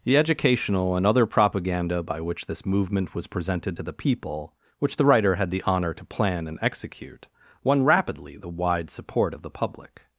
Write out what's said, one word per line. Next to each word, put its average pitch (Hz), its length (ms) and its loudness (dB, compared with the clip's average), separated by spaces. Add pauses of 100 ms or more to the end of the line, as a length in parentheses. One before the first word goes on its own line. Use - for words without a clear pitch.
The 131 140 4
educational 123 760 2
and 92 100 2
other 113 220 6
propaganda 90 720 2
by 78 200 -6
which 85 260 -6
this - 180 -8
movement 95 480 0
was - 140 -6
presented 90 500 -4
to 82 80 -10
the 87 80 -6
people, 76 640 -4 (240)
which - 180 -2
the 143 80 2
writer 110 320 6
had 90 140 0
the 92 140 -2
honor 90 300 2
to - 120 -14
plan 87 420 -2
and 80 140 -8
execute, - 680 -8 (360)
won 135 200 2
rapidly 139 540 0
the 87 100 -12
wide 85 420 -2
support 95 440 -2
of 73 80 -16
the 85 80 -12
public. - 540 -8 (160)